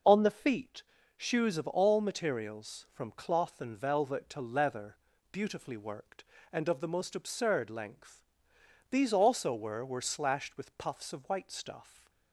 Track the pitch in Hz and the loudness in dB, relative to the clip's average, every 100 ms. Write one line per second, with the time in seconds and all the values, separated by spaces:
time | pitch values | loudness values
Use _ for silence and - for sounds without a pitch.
0 | - 208 208 - 294 202 - - - _ | 10 8 8 4 0 0 -4 -18 -20 _
1 | _ _ - 240 226 160 127 - 202 214 | _ _ 0 2 2 0 -2 2 4 4
2 | 208 - 165 120 107 107 117 - - - | 0 -2 -4 -2 -6 -10 -12 -16 -18 -10
3 | 117 - - 170 170 - 123 107 135 147 | -10 -8 0 0 0 -6 -10 -4 0 0
4 | 139 139 - 147 120 127 147 117 104 - | 0 -4 -6 -10 -4 0 0 -2 -14 -18
5 | _ _ _ 185 208 170 - 113 104 104 | _ _ _ -6 -6 -6 -10 -10 -8 -10
6 | _ - - - - 170 156 151 165 175 | _ -20 -20 -20 -8 -4 -2 -2 -2 -4
7 | 175 - - - 233 175 107 110 104 117 | -4 -10 -10 -2 0 0 -2 -8 -10 -14
8 | - - _ _ _ _ - _ _ 262 | -20 -20 _ _ _ _ -20 _ _ 0
9 | 262 190 220 247 160 117 107 107 131 127 | 2 6 6 4 -4 -4 -4 -6 -6 -6
10 | - - 143 139 - - - - 165 - | -6 0 2 2 -2 -12 -14 -8 -8 -6
11 | - 156 - 190 - - - 120 - - | -10 -12 -4 -6 -4 -12 -12 -14 -20 -20
12 | _ _ _ | _ _ _